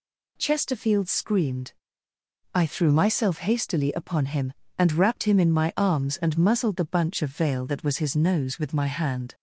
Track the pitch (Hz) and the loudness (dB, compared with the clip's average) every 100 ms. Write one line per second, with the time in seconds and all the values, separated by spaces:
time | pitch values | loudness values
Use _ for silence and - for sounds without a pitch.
0 | _ _ _ _ - 302 - 240 220 208 | _ _ _ _ -2 -2 -2 -2 2 0
1 | 185 - - 208 143 127 127 _ _ _ | 0 -6 0 0 2 -2 -8 _ _ _
2 | _ _ _ _ _ - 160 - 165 147 | _ _ _ _ _ -2 -2 2 2 4
3 | 208 - 214 160 175 233 - 160 139 180 | 2 2 -2 -2 -2 -2 -2 0 0 -4
4 | - 165 139 147 131 - - - 180 156 | -4 -2 -2 -2 -4 -8 -16 0 2 4
5 | 196 - 214 202 170 160 160 - 202 151 | 0 0 2 4 4 2 0 0 0 0
6 | 135 - 165 156 180 233 226 180 160 175 | -2 -2 -2 2 2 2 0 -2 -2 0
7 | 160 - 143 - 160 131 127 143 151 - | -2 -2 -6 0 0 0 -2 -2 -2 -2
8 | 151 151 170 175 131 - 151 147 143 139 | -2 0 2 0 -2 -4 -4 -2 -2 -2
9 | 151 127 123 - | -4 -4 -8 -12